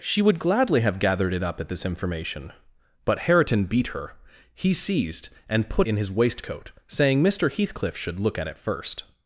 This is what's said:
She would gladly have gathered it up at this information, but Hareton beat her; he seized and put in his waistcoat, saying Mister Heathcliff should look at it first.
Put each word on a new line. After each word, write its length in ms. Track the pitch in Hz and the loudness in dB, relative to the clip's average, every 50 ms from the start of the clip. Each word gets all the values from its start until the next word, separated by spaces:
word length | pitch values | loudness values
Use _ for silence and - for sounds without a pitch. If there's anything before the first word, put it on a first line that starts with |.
She 220 | - - - 208 202 | -4 -2 0 4 4
would 160 | 214 190 160 | 4 4 4
gladly 420 | - 170 196 233 262 240 165 120 | 0 0 2 2 2 4 4 2
have 160 | 117 110 92 | 4 2 0
gathered 340 | 95 104 95 95 90 95 92 | 2 0 0 2 2 0 0
it 120 | 90 90 92 | 0 -2 -2
up 160 | 87 85 - | -4 -4 -6
at 100 | 80 - | -6 -6
this 160 | 92 87 - | -4 -4 -2
information, 680 | 95 87 - - 90 85 80 - - - 73 67 - - - _ - _ _ _ _ _ _ _ | -4 -4 -4 -4 -4 -4 -4 -6 -8 -10 -10 -12 -14 -18 -20 _ -20 _ _ _ _ _ _ _
but 140 | - 104 - | -2 -2 0
Hareton 460 | - - 175 175 151 - 127 104 98 | 2 4 4 4 4 4 2 0 0
beat 240 | 90 113 123 117 - | 2 0 0 0 0
her; 260 | - 71 71 - - - - - - - - _ _ | -6 -10 -10 -12 -16 -20 -20 -20 -20 -20 -20 _ _
he 180 | - - 185 180 | -2 0 2 2
seized 560 | - - - 202 160 92 80 80 - - - - - _ | 2 2 2 0 0 -2 -2 -6 -8 -10 -12 -18 -20 _
and 220 | - 107 113 110 - | -2 0 0 0 0
put 180 | - - 196 | 2 0 2
in 100 | 113 107 | 2 2
his 160 | 104 107 95 | 0 -2 -2
waistcoat, 640 | 95 107 120 123 - - - - 80 73 - - - - _ - | 2 2 2 2 2 -2 -6 -10 -12 -12 -12 -18 -20 -20 _ -8
saying 340 | - - 147 139 135 135 156 | 0 2 2 4 4 4 4
Mister 240 | 196 196 - - | 2 2 2 0
Heathcliff 500 | 139 - - 208 185 - - - 87 - | 0 2 0 -2 -2 -2 -6 -6 -6 -6
should 220 | - - 87 85 92 | -6 -8 -8 -6 -2
look 180 | 101 110 - | -2 -2 -2
at 120 | - 80 78 | -2 -8 -8
it 80 | 71 | -10
first. 480 | - - 110 95 71 - - - - - _ _ _ _ | -8 -6 -6 -6 -4 -6 -8 -8 -10 -12 _ _ _ _